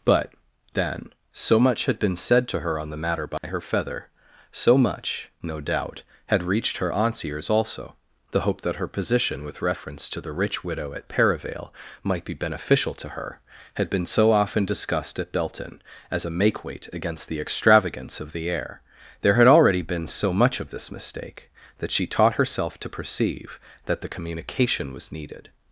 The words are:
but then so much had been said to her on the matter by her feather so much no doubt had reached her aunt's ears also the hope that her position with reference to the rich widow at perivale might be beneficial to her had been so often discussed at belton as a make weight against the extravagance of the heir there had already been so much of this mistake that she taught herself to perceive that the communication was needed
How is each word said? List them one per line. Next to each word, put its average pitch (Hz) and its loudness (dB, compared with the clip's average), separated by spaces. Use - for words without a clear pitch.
but 92 2
then - -4
so - 2
much 123 2
had 120 -2
been 95 0
said 123 2
to 82 -2
her 80 -2
on 76 -6
the 76 -6
matter 80 -2
by 76 -8
her 87 -4
feather 78 -4
so - 4
much - 0
no 80 -6
doubt 73 -4
had 92 2
reached 98 0
her 90 -2
aunt's - 0
ears 76 -6
also 107 0
the 95 2
hope 95 -2
that 87 -2
her 92 -4
position 95 -2
with 73 -10
reference 80 -4
to - -6
the 76 -8
rich - -2
widow 76 -6
at - -14
perivale - 0
might 92 0
be - -4
beneficial 80 -2
to - -10
her - -10
had 95 0
been 90 0
so 110 6
often 104 2
discussed - -2
at 90 -6
belton - -4
as 87 -2
a 85 -4
make 95 0
weight - -10
against 82 -4
the 78 -4
extravagance 92 4
of 76 -8
the 85 -2
heir 82 -6
there 101 4
had 120 8
already 123 8
been 82 -4
so 92 0
much 113 4
of 78 -8
this - -6
mistake - -8
that - -4
she 92 0
taught 113 4
herself 92 0
to - -8
perceive - -2
that 87 -2
the 87 -8
communication 82 -2
was - -6
needed - -10